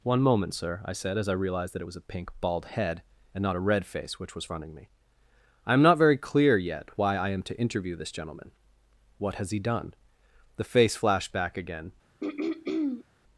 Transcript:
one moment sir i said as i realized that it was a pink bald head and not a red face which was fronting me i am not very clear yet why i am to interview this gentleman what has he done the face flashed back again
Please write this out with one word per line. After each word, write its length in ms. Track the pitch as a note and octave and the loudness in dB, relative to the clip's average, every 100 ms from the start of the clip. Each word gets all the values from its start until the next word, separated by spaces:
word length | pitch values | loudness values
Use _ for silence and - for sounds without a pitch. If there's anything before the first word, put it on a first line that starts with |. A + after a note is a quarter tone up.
one 180 | B2 B2 | 4 4
moment 340 | C3+ A2+ G2 | 6 4 2
sir 260 | - E2+ F2 | -4 -4 -4
i 100 | G2+ | -6
said 240 | F#2+ F#2+ G#2 | -6 -2 -2
as 100 | G2+ | 0
i 60 | |
realized 400 | F#2 F#2+ F2+ F2+ | 0 0 -2 -4
that 80 | F#2 | -8
it 60 | |
was 120 | F2+ F2+ | -10 -12
a 140 | - | -10
pink 200 | F2+ F2+ - | -10 -10 -4
bald 280 | F2+ E2+ - | -4 -4 -4
head 360 | - F#2+ E2+ _ _ _ | -4 -4 -4 _ _ _
and 80 | F#2+ | -4
not 140 | G2 F2+ | -2 0
a 100 | F#2+ | 0
red 180 | G2+ | 0
face 340 | F2+ D#2+ D#2+ - | 0 -10 -10 -12
which 160 | F2+ | -12
was 100 | E2+ | -12
fronting 320 | - E2 D#2+ | -10 -10 -10
me 160 | D#2 - _ _ _ _ _ _ _ | -16 -20 _ _ _ _ _ _ _
i 80 | - | 0
am 80 | C3 | 6
not 160 | D#3+ D#3+ | 6 8
very 220 | D#3 C3+ | 6 4
clear 400 | - C#3+ C#3+ G#2+ | 2 4 6 4
yet 320 | F2 D2+ - - | 2 -6 -8 0
why 180 | G2+ G2 | 0 2
i 140 | G2 | 0
am 120 | G2 | -2
to 160 | - - | -6 -4
interview 360 | A#2 G#2+ F2+ E2+ | -2 -2 -4 -8
this 140 | D#2 | -10
gentleman 400 | - D#2+ C2+ - _ _ _ _ _ _ _ | -10 -10 -12 -18 _ _ _ _ _ _ _
what 200 | G2+ - | -6 -4
has 160 | G2+ | -4
he 60 | G#2+ | -4
done 360 | G#2+ A2+ D#2+ _ _ _ _ _ _ - | -2 -2 -4 _ _ _ _ _ _ -10
the 80 | |
face 320 | G#2+ B2 A2+ | 2 6 6
flashed 360 | - G#2+ F#2+ - | 4 2 2 0
back 260 | G2 F2 - | -4 -4 -6
again 360 | F2 D#2+ E2 _ _ _ D4+ D4 D#4+ D#4 - D#4+ D4 A#3+ - _ _ | -8 -10 -10 _ _ _ -10 -6 -6 -6 -6 -2 -2 -4 -12 _ _